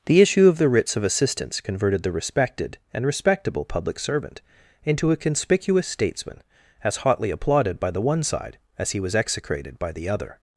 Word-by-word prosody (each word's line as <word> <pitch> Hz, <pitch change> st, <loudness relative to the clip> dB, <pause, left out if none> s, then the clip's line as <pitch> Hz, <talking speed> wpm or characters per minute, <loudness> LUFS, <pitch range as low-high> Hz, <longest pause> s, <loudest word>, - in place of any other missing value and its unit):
The 165 Hz, +7 st, +8 dB
issue 195 Hz, -1 st, +8 dB
of 180 Hz, -4 st, +6 dB
the 155 Hz, -, +4 dB
Writs 120 Hz, -3 st, +3 dB
of 110 Hz, -, -2 dB
Assistance 95 Hz, -, 0 dB
converted 100 Hz, -1 st, -1 dB
the 95 Hz, -, -1 dB
respected 80 Hz, -1 st, -2 dB, 0.2 s
and 130 Hz, -, -3 dB
respectable 190 Hz, -, 0 dB
public -, -, -5 dB
servant -, -, -4 dB, 0.4 s
into 150 Hz, +2 st, +2 dB
a -, -, +3 dB
conspicuous 185 Hz, +5 st, +1 dB
statesman -, -, -4 dB, 0.4 s
as -, -, 0 dB
hotly -, -, +1 dB
applauded 145 Hz, -11 st, +1 dB
by 90 Hz, -, -1 dB
the -, -, -4 dB
one 150 Hz, +5 st, +1 dB
side 150 Hz, -, -4 dB, 0.2 s
as -, -, -2 dB
he 105 Hz, -, -4 dB
was 90 Hz, -1 st, -3 dB
execrated 70 Hz, -, -3 dB
by 85 Hz, -2 st, -5 dB
the 85 Hz, +2 st, -9 dB
other. 105 Hz, 0 st, -5 dB
140 Hz, 180 wpm, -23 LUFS, -, 0.4 s, The